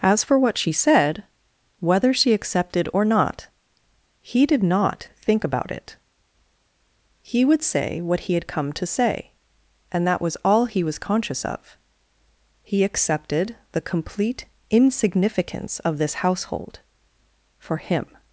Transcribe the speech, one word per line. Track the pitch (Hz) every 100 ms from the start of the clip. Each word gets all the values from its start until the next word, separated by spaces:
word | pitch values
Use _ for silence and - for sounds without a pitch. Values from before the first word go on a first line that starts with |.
As | 190 208
for | - 277
what | 254 -
she | -
said, | 156 - 202 147 160 - _ _ _ _ _
whether | 170 185 254
she | 262 254
accepted | 214 - 180 180 175 170
or | 196
not, | 214 220 147 - - _ _ _ _ _ _ _
he | - 240
did | 277 285
not | 185 185 185 - -
think | _ - 220
about | 143 127 -
it. | - - - _ _ _ _ _ _ _ _ _ _ _ _
He | - 240
would | 262 311
say | - 143 - 165
what | 170 175
he | -
had | 170 -
come | - 143
to | 147 175
say, | - 240 - - _ _ _ _ _ _
and | 175 175
that | 180
was | 170 -
all | 190 214
he | 240 196
was | 160 -
conscious | - 214 - 123
of. | - - - - _ _ _ _ _ _ _ _
He | - 196
accepted | 196 - - 151 - 151 208 233 _
the | 165
complete | - 170 160 - 214 254 - _ _
insignificance | 220 262 - 202 185 202 - - - - -
of | 170 147
this | 151
household, | - 180 180 - - - - _ _ _ _ _ _ _ _
for | - 160
him. | - 170 - - _